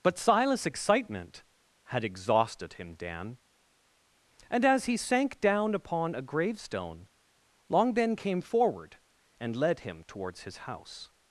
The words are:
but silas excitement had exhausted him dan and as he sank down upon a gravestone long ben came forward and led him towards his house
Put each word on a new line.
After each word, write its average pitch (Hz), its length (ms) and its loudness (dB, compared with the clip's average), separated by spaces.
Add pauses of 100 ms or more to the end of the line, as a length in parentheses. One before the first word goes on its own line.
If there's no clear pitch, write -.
but 180 140 2
silas 240 480 4
excitement 120 760 0 (420)
had 123 180 -2
exhausted 101 720 0
him 85 220 -12
dan 87 420 -10 (1120)
and 240 160 2
as 269 200 6
he 240 120 0
sank 262 420 0
down 208 360 2
upon 165 400 -2
a 123 60 -6
gravestone 120 880 -4 (640)
long 226 240 4
ben 226 220 0
came 190 260 -2
forward 170 560 0 (420)
and 117 160 -4
led 156 260 0
him 82 220 -10
towards 92 400 -10
his 95 140 -12
house - 540 -14 (200)